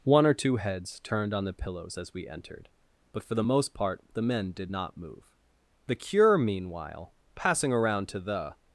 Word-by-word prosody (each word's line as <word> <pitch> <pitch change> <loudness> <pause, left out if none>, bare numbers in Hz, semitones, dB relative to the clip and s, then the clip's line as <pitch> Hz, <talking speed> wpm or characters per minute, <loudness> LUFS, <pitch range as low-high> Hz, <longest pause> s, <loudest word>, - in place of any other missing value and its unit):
One 150 +2 +8
or 150 - +7
two 135 -1 +1
heads 95 -5 -5
turned 105 -1 -2
on 100 -2 -1
the 95 - -5
pillows 90 -1 -9
as 90 -1 -10
we - - -9
entered, - - -15 0.4
but - - -7
for 115 - -5
the 110 - +2
most 135 +5 +2
part 95 -3 -3
the 110 - -4
men 110 -6 -1
did 95 +2 -9
not 95 -1 -6
move. - - -15 0.6
The - - -1
cure, 210 +1 +6
meanwhile, 90 - -4 0.2
passing 160 -7 +2
around 110 -4 +1
to 100 - -6
the 100 +2 -5
105 Hz, 190 wpm, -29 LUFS, 95-130 Hz, 0.6 s, One